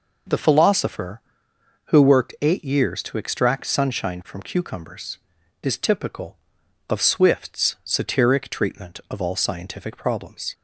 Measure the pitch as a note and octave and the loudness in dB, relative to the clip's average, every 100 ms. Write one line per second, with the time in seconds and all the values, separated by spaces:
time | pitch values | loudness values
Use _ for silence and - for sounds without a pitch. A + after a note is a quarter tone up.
0 | _ _ - C3+ - D3 F3 G3 - - | _ _ -4 0 4 6 4 2 -2 -6
1 | F#2 G2+ _ _ _ _ _ _ _ D3+ | -8 -10 _ _ _ _ _ _ _ 6
2 | C#3 C3+ - - D3 F3+ C#3 C#3 G#2 F#2 | 8 6 4 -2 -2 0 -2 0 0 -2
3 | - A2+ - - B2 C3 - - C#3 - | -6 -8 -6 0 0 0 -4 -2 -2 -2
4 | F#2+ F2+ - G2 - F3+ F3 F#2 D#2+ - | -6 -6 -10 -14 -4 -6 -4 -10 -10 -14
5 | - - _ _ _ _ C#3 - - G#3 | -16 -16 _ _ _ _ -6 -2 -2 -2
6 | A#2+ - E2+ _ _ _ _ _ - G#2+ | -2 -8 -12 _ _ _ _ _ -2 0
7 | - - F#3 - - - - - - - | 0 4 4 4 -6 -6 -6 -6 -8 -6
8 | A2 - B2 C3+ - - G2+ - F2+ - | -2 2 4 2 -2 -4 -4 -4 -14 -14
9 | _ G2 F2+ F#2 - E2+ F2+ - A2+ - | _ -4 -2 -2 -4 -6 -10 -10 -10 -6
10 | C3 A2+ - - - - | -4 -4 -8 -12 -14 -12